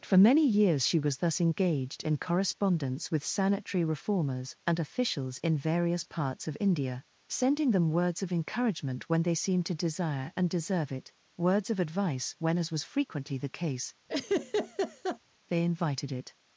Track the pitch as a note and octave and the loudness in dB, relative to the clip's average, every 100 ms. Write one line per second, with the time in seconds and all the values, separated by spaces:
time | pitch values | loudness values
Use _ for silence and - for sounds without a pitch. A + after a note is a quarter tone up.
0 | - F#3 G#3 C#4+ D4 G3+ G#3 C#3+ - D#3+ | 4 6 8 6 4 4 4 4 2 2
1 | D3 C#3 E3+ - E3 - F#3 D3 C3 - | 0 0 -2 2 0 2 0 0 -2 -6
2 | D#3 D3+ - F3 G3 - G3 E3 C3+ B2+ | -2 -2 0 0 0 -2 0 0 -2 -4
3 | - D#3 - - F#3+ G3+ - F3+ D#3+ D#3 | -2 -2 -2 0 0 0 -2 -2 0 -2
4 | - G3 C#3+ B2+ B2+ - - E3+ D3+ - | 0 0 0 -2 -6 -4 -2 0 -2 -2
5 | B3 D3 C3 B2+ E3 D#3 D#3 E3+ E3+ E3+ | -4 -2 -6 -4 -2 0 0 0 0 -2
6 | - - C#3 - - D3 G3+ D#3+ C3 B2+ | -4 -4 -2 -2 -8 -2 0 2 -2 -4
7 | - _ _ - B3+ D4 C#4+ G3 D#3+ D#3+ | -10 _ _ -2 0 2 2 4 4 2
8 | F3 E3+ F3+ F3 D#3+ A3+ B3 F3+ C3+ B2+ | 0 -2 -2 -2 -2 -2 -2 0 -4 -6
9 | - E3 E3+ E3 - F3+ E3+ D#3+ E3+ D#3 | 0 0 2 0 0 0 0 -2 -2 -2
10 | E3 C#3 C3+ - F3+ F3+ D#3 F#3 C#3+ C3 | -2 -2 -4 -2 0 0 -2 -2 -2 -6
11 | - _ _ - F3 G3+ G3+ F#3+ D#3+ E3+ | -10 _ _ -2 2 2 0 -2 0 0
12 | G3 C3 - - D#3+ E3+ D#3+ D#3 - C#4 | -2 -2 -6 -2 0 0 0 -4 -2 -4
13 | C#4+ D3 C3+ C3+ C#3+ - E3+ B2+ - _ | -2 -4 -4 -4 -4 -4 -4 -4 -8 _
14 | _ C#4+ - G4 - G#4 - - F#4 - | _ -6 -2 -2 0 -4 -2 -4 -6 -4
15 | F#4 A#3 _ _ _ E3+ E3+ E3+ D#3+ C3+ | -6 -6 _ _ _ 0 0 0 -2 -2
16 | C3+ B2+ - _ _ | -4 -6 -8 _ _